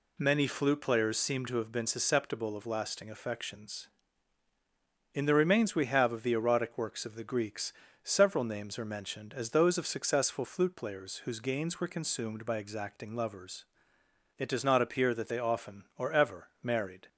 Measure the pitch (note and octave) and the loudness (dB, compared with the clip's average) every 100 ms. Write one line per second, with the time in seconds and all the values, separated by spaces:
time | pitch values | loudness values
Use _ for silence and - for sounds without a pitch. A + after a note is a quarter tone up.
0 | _ - C#3+ D3 C#3 - C#3+ D3 - A#2 | _ 0 2 4 2 2 2 2 2 2
1 | A2 A2 - C3+ B2 B2 A2+ A#2 A2+ A#2 | 2 0 -2 -4 -2 -4 -2 -4 -4 -2
2 | - C#3+ - A2+ A2 G#2 A2+ A2 G#2 - | 0 0 0 -6 -4 -6 -4 -4 -4 -8
3 | G#2+ G#2+ B2 A#2+ - G2+ G#2+ - - _ | -12 -10 -8 -6 -8 -12 -14 -14 -14 _
4 | _ _ _ _ _ _ _ _ _ _ | _ _ _ _ _ _ _ _ _ _
5 | _ D3 C#3+ D3 D#3 G#3+ G#3+ E3 B2+ C#3 | _ -2 4 6 6 6 4 2 2 4
6 | B2 A#2 A#2+ A2+ A#2 A#2+ A#2 - A2 - | 4 2 0 2 4 2 2 -4 -6 -6
7 | A2+ A2 G#2+ B2 A2 - - - - _ | -10 -10 -2 -2 -2 -4 -10 -10 -20 _
8 | - - G3 D#3+ A#2+ G#2 G#2 - G#2+ G#2 | -2 4 6 4 -2 -4 -6 -8 -6 -6
9 | F#2+ G#2+ G#2+ C3 A2+ D#3 F3 F3 - - | -8 -12 -12 -8 0 4 4 4 -4 -6
10 | - C#3+ C3 - B2 - F3+ - A2 G2 | 0 2 2 -2 -6 0 0 0 -8 -6
11 | F#2+ - - A2+ A#2 C3+ E3 - F3 E3+ | -10 -8 -8 -4 -2 -2 -4 -4 -6 -4
12 | D#3 - A2+ A2 A2 A2 G#2 G#2+ G2+ - | -4 -4 -4 -6 -4 -4 -4 -6 -8 -8
13 | G#2+ A#2 A2+ G2 F#2 - - _ _ _ | -8 -4 -4 -6 -14 -16 -16 _ _ _
14 | _ _ _ _ C3 B2 C3+ B2+ A#2+ - | _ _ _ _ -2 0 4 4 4 2
15 | B2+ A2+ A2 A#2 A#2 A2+ - G2+ - - | 0 0 -4 -2 0 -2 -4 -16 -20 -8
16 | B2+ D#3 C3+ F2+ - _ B2+ A#2 G2 F#2 | 0 4 2 0 -18 _ -2 -2 -2 -10
17 | - | -20